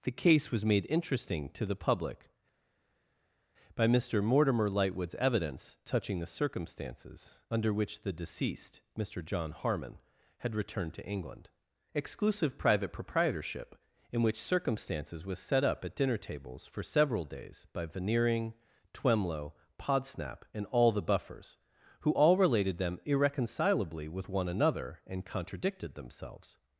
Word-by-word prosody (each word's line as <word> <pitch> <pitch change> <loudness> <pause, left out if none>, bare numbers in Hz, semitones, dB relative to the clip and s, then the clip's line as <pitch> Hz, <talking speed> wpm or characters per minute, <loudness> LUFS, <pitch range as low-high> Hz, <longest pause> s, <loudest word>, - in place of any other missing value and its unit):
The 130 - -1
case 155 +3 +6
was 110 -3 -1
made 105 -2 +4
interesting 135 - -1
to - - -4
the - - -2
public, - - -1 1.5
by 115 - +4
Mister 120 -3 +3
Mortimer 125 -3 +5
Lightwood's 95 -3 0
evidence 105 - 0
touching 100 - -1
the 85 - -4
circumstances 90 - -6
under 110 -1 +2
which 105 0 -2
the 100 - -2
deceased, 85 -1 -4
Mister 105 -4 -4
John 80 0 -3
Harmon, 80 - -3 0.4
had 115 -3 -3
returned 95 -6 -3
to - - -10
England; 100 -5 -7 0.4
exclusive 185 - 0
private 100 -4 +3
proprietorship - - -2 0.3
in 120 -1 +2
which 110 -1 +2
circumstances 95 - -2
was 95 -2 -3
set 135 +8 +2
up - - +1
at - - -8
dinner 130 -5 +2
tables 70 -8 -10
for - - -7
several 135 - +3
days, 75 - -12
by 85 - -4
Veneering, 115 +5 +1 0.4
Twemlow, 90 - +1 0.2
Podsnap, 135 - -2
and 105 -2 -5
all 120 0 +6
the 105 - -3
Buffers: - - -2 0.4
who 150 - +3
all 160 +5 +7
related 105 - +4
them 90 -1 -2
irreconcilably 120 - +1
with 95 +4 -7
one 95 -2 -1
another, 90 - +1
and 95 0 -6
contradicted 185 - -4
themselves. - - -11
105 Hz, 135 wpm, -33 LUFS, 90-130 Hz, 1.5 s, all